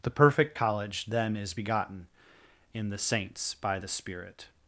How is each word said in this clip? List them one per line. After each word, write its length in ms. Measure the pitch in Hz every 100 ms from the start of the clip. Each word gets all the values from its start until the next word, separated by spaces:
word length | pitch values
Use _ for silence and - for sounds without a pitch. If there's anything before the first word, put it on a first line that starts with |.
The 60 | -
perfect 460 | - 147 143 151
college 540 | - 113 107 104 98 -
then 300 | 117 110 107
is 180 | 101
begotten 540 | 117 107 110 92 98 87 _ - - - _ _
in 160 | 113 104
the 80 | 101
Saints 560 | - 113 95 - - -
by 180 | 104 95
the 120 | 92
Spirit. 580 | - - 90 90 - - _